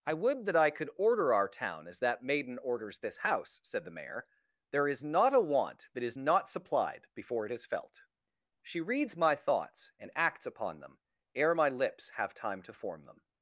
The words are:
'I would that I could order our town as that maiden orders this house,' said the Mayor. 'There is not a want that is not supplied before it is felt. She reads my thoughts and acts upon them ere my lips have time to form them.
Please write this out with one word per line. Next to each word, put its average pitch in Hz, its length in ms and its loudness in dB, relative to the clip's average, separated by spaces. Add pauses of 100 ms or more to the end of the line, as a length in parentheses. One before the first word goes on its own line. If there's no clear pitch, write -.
'I 151 80 0
would 226 320 0
that 190 100 0
I 156 160 8
could 151 260 -6
order 202 360 4
our 98 140 6
town 85 400 -6
as 90 120 -14
that 120 240 0
maiden 127 360 -2
orders 110 400 -4
this 107 180 -6
house,' - 460 -2
said 92 220 -6
the - 60 -12
Mayor. 80 360 -12 (420)
'There 143 180 2
is 139 160 -4
not 190 300 4
a 254 60 6
want 139 540 0
that 123 80 -6
is 120 160 -4
not 147 340 2
supplied 110 640 -2
before 110 320 -4
it 104 60 -8
is 117 140 -6
felt. - 360 -8 (600)
She - 200 -6
reads 240 340 -2
my 160 200 4
thoughts - 640 -2
and 104 160 -16
acts 160 320 -2
upon 87 340 -6
them 67 200 -18 (380)
ere 156 160 4
my 156 160 4
lips 127 400 -2
have 104 240 -4
time 98 300 -6
to 110 100 -16
form 82 300 -10
them. - 180 -20 (200)